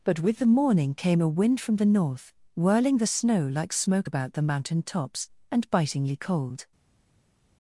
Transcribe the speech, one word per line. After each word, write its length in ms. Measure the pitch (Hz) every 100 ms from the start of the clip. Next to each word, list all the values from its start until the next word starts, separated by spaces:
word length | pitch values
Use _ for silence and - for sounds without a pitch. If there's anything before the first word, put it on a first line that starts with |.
But 160 | - 165
with 200 | 180 226
the 80 | 233
morning 480 | 240 285 185 139
came 260 | 143 180 170
a 80 | 160
wind 320 | 156 220 254
from 140 | -
the 100 | 208
north, 480 | 208 208 156 131 - _ -
whirling 420 | - 175 220 262 269
the 80 |
snow 400 | 220 - 233 214
like 260 | 135 139 170
smoke 380 | - - 190
about 300 | - 139 131
the 80 | -
mountain 400 | 151 143 135 165
tops, 480 | - 185 131 - - - _
and 200 | 240 -
bitingly 480 | 190 147 139 139 139
cold. 480 | - 170 127 127 - _ _ _ _ _ _ _ _ _ _